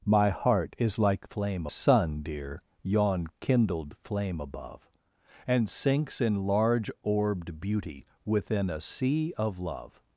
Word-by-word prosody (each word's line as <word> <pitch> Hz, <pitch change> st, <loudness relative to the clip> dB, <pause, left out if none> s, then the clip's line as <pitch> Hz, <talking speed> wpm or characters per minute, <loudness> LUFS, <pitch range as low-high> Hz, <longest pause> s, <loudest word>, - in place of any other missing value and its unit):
My 105 Hz, 0 st, +6 dB
heart 95 Hz, -, +1 dB
is 115 Hz, -4 st, +1 dB
like 100 Hz, -3 st, +2 dB
flame 100 Hz, -6 st, -3 dB
sun, 75 Hz, 0 st, +3 dB
dear, 75 Hz, -2 st, -7 dB, 0.2 s
Yon 95 Hz, -3 st, +2 dB
kindled 95 Hz, -, +1 dB
flame 100 Hz, -6 st, -3 dB
above; 70 Hz, -1 st, -11 dB, 0.6 s
And 125 Hz, -4 st, +3 dB
sinks 140 Hz, +1 st, 0 dB
in 105 Hz, -5 st, +1 dB
large 110 Hz, +3 st, +2 dB
orbed 105 Hz, -6 st, -1 dB
beauty 95 Hz, -7 st, -4 dB, 0.2 s
Within 105 Hz, -2 st, 0 dB
a 80 Hz, -2 st, -5 dB
sea 155 Hz, -, -1 dB
of 110 Hz, -3 st, -1 dB
love. 90 Hz, -2 st, -8 dB
100 Hz, 130 wpm, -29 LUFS, 85-110 Hz, 0.6 s, My